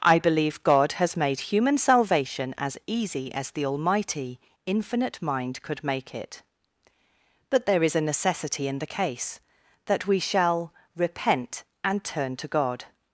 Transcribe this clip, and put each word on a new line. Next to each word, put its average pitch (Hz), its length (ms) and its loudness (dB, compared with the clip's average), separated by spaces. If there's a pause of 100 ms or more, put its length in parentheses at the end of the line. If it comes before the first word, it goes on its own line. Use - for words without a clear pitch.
I 165 160 6
believe 160 460 2
God 147 300 6
has 175 220 0
made 139 360 -2
human 247 260 2
salvation 170 800 2
as 139 200 -4 (100)
easy 190 460 -4
as 135 180 -8
the 147 140 -4
Almighty, 143 720 -2 (260)
Infinite 226 560 -2
mind 131 400 -4
could - 220 -6
make 135 320 -4
it. - 280 -12 (1040)
But - 180 2
there 180 180 4
is - 120 2
a 160 60 4
necessity 151 680 -2
in 139 120 -4
the 156 140 -8
case, - 460 -6 (460)
that 185 220 0
we 196 120 2
shall 170 540 0 (220)
"repent 170 680 -2 (200)
and 196 200 -2
turn 131 340 -4
to - 100 -10
God." 131 380 -2 (280)